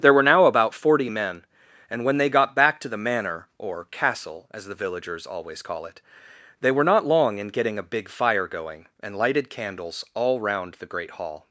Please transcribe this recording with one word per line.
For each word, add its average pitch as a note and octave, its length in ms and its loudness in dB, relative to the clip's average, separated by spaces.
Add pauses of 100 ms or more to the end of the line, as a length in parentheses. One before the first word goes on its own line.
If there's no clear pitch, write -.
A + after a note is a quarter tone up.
"There C#3+ 120 8
were C#3 100 6
now E3 220 8
about A2+ 300 4
forty C#3+ 360 2
men, G2+ 380 -6 (440)
and A#2+ 160 -6
when C#3 120 2
they C#3+ 120 2
got C3+ 260 2
back D3 260 4
to C3+ 80 -10
the A2 80 -6
Manor G#2 500 -4 (100)
or F2 280 -8
castle - 640 -4
as G2+ 160 -14
the G2 80 -10
villagers F2+ 520 -8
always E2 360 -10
call E2 220 -8
it - 160 -18 (600)
they C3 100 4
were C#3 120 2
not F#3+ 220 4
long C#3+ 320 2
in G2+ 120 -8
getting A2+ 280 -2
a G2 60 -6
big G2+ 260 -6
fire G#2+ 380 0
going, D#2+ 400 -10 (140)
and G2+ 140 -10
lighted B2+ 340 0
candles F#2 540 -10 (120)
all B2 260 0
'round G2 340 -4
the - 120 -16
great F2 240 -10
hall. D#2 400 -10